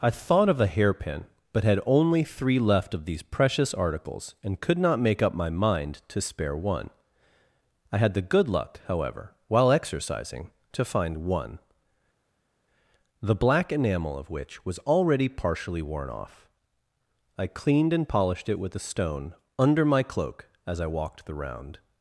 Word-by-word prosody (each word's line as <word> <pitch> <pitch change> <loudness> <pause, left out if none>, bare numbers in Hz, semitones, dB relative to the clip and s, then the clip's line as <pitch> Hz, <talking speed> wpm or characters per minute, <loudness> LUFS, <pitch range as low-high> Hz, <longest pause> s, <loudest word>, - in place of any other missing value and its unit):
I 120 - +6
thought 175 - +4
of 165 - +3
a 110 - +6
hairpin 100 -1 0 0.3
but 110 - +1
had 105 -3 +4
only 160 +4 +5
three 130 -4 0
left 100 -5 +2
of 80 -4 -8
these 80 -3 -6
precious 135 +1 +2
articles 85 -4 -4
and 95 -1 -6
could 170 +1 +1
not 175 -3 +3
make 110 -4 +2
up - - +3
my 85 -1 -3
mind 80 -6 -1
to - - -5
spare 70 -2 -4
one. 90 +4 -3 1.0
I 100 - 0
had 110 -3 +3
the 100 - +1
good 195 - +3
luck, - - -3
however, - - -5
while 125 +3 +6
exercising, 150 +3 -1 0.2
to - - -1
find 80 -2 -3
one, 90 -5 -3 1.6
the 110 +2 +2
black 135 - +3
enamel 90 - 0
of 70 - -13
which - - -10
was 90 -1 -6
already 145 - +3
partially 85 -6 -4
worn 75 -3 -7
off. - - -13 0.9
I - - -4
cleaned 150 +3 +2
and 165 -3 +1
polished 95 -1 0
it 105 -2 0
with 95 -2 -7
a - - -7
stone 75 +1 -4 0.2
under 150 +4 +5
my 135 -3 +5
cloak - - -6 0.2
as 85 -1 -5
I 80 - -2
walked 80 -1 -6
the 80 - -9
round. 70 -3 -10
105 Hz, 165 wpm, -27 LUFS, 85-135 Hz, 1.6 s, I